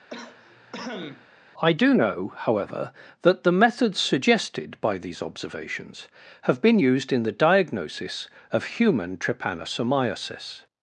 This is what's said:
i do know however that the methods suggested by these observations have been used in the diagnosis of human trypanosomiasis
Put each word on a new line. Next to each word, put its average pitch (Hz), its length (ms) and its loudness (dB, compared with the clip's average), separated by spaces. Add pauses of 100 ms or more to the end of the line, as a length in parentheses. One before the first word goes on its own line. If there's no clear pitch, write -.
(1600)
i 165 100 6
do 254 220 4
know 101 420 0
however 95 560 -2 (300)
that 185 220 4
the 175 80 4
methods 220 460 2
suggested - 840 0
by 101 180 0
these 85 240 -10
observations - 840 -10 (340)
have 143 180 0
been 226 180 6
used 131 360 4
in 120 120 0
the 107 80 -2
diagnosis 143 960 0 (240)
of 117 140 0
human 98 520 0
trypanosomiasis 117 1500 -4 (180)